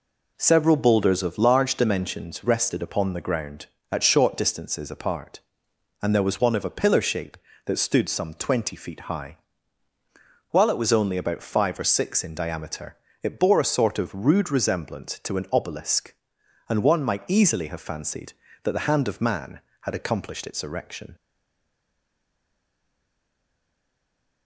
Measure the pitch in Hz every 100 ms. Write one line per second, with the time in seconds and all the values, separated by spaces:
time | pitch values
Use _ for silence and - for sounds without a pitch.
0 | _ _ _ _ - 165 156 147 120 113
1 | 98 92 90 92 117 127 131 - 117 95
2 | 92 90 85 - 110 113 - 87 85 104
3 | 98 87 82 82 73 73 - _ _ 101
4 | - 151 127 - 104 - 78 - 73 73
5 | 98 82 69 - _ _ _ _ _ _
6 | 104 104 98 - 120 113 92 - 208 165
7 | - 90 78 - _ _ - 90 - 135
8 | 92 - 82 80 - 123 107 - - 78
9 | - 80 71 80 _ _ _ _ _ _
10 | _ _ _ _ _ 175 226 117 113 113
11 | 101 92 85 85 - 110 98 - 85 -
12 | - - 85 80 82 80 78 - - _
13 | _ _ 107 - 185 190 - - 113 104
14 | 90 95 117 196 185 139 110 90 76 71
15 | 62 - - 95 92 131 92 78 - -
16 | - _ _ _ _ _ _ 107 120 165
17 | 131 101 - 202 202 98 78 85 - 78
18 | 76 - - _ _ - - 87 - 151
19 | 110 92 117 92 67 - _ _ - 98
20 | - 104 92 - - - 73 82 - -
21 | 76 80 _ _ _ _ _ _ _ _
22 | _ _ _ _ _ _ _ _ _ _
23 | _ _ _ _ _ _ _ _ _ _
24 | _ _ _ _